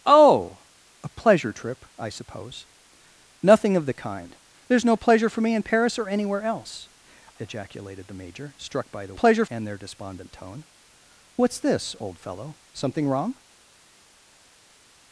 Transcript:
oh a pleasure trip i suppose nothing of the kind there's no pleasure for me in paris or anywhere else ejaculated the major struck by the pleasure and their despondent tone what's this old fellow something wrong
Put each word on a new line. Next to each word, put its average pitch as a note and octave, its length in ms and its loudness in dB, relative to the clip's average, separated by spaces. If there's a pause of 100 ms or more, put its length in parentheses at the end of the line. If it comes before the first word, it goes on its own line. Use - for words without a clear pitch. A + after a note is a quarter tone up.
oh E3 580 6 (400)
a D3+ 60 -10
pleasure D3+ 440 2
trip - 320 -10 (100)
i A#2 140 -8
suppose - 560 -16 (800)
nothing G3 340 6
of D#3 80 0
the C3 80 -4
kind F#2+ 420 -10 (320)
there's B3 180 2
no A#3 120 4
pleasure A3+ 320 4
for A3+ 120 -4
me A3+ 120 0
in A3 80 0
paris A3+ 380 0
or G#3+ 80 -6
anywhere G3+ 340 -4
else G#3 480 -8 (520)
ejaculated G2 680 -12
the G2+ 80 -16
major F#2+ 420 -14
struck - 360 -8
by G2+ 140 -12
the F#2+ 80 -14
pleasure A3+ 360 2
and A2+ 180 -8
their G2+ 100 -10
despondent F#2+ 540 -14
tone G2+ 320 -18 (720)
what's B3 240 0
this A#3 400 -2
old G2 180 -10
fellow G#2+ 380 -14 (160)
something C#3+ 340 -4
wrong C#3 320 -2 (1700)